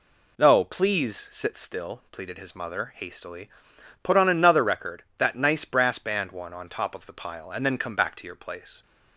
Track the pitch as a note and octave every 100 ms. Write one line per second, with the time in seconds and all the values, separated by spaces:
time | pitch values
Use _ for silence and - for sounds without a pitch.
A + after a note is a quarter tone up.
0 | _ _ _ - A#2+ G#2+ F2+ - G3 F#3+
1 | B2 G2+ - - - - - F#2 F2 -
2 | _ - F#2 F2+ F#2 F#2 E2+ F2+ B2 -
3 | F2+ - F2 F2 G2+ - _ - - -
4 | - F#3 F#3 E3+ F3 D#3+ G#2+ F#2 F2+ F2
5 | _ _ B2+ A#2+ C#3+ D#3 - C3 B2+ A#2
6 | A2 G#2 F#2+ F#2 F2 F2 F2+ - G2+ F#2+
7 | - - F2 E2 E2+ G2 C3+ B2+ B2+ G2+
8 | F2 - F2 F2 - F2+ - - _ _
9 | _